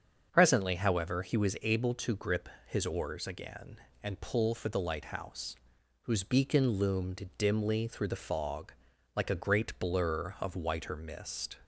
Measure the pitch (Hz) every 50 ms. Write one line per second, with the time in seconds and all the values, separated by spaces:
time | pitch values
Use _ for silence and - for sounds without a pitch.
0 | _ _ _ _ _ _ - 165 185 - - 107 95 92 90 85 98 101 90 85
1 | 82 87 90 87 92 - - 110 104 98 - - - 110 110 113 123 120 120 -
2 | - - 107 98 - 90 90 87 - - - - - - - 107 - 90 82 87
3 | 78 76 78 87 - 98 92 - - - - - - 87 - - - - _ -
4 | - 104 98 - - - - 120 110 110 117 - - 113 - 101 90 82 80 76
5 | - - - 85 85 - - - - - - - - - _ _ _ _ _ _
6 | _ - 117 101 - - 127 131 135 - - 143 135 123 107 95 98 98 95 95
7 | 90 92 92 - 98 92 - - 107 104 104 110 104 107 110 110 113 113 - -
8 | 107 92 - - - - 85 78 76 73 73 76 - - - - - - _ _
9 | _ _ _ 107 104 - 98 87 - 104 101 107 110 - - - - 87 90 92
10 | 87 82 80 78 82 90 - - - 98 - 92 78 80 80 80 - - 78 76
11 | 80 78 76 - - - - - - - - - -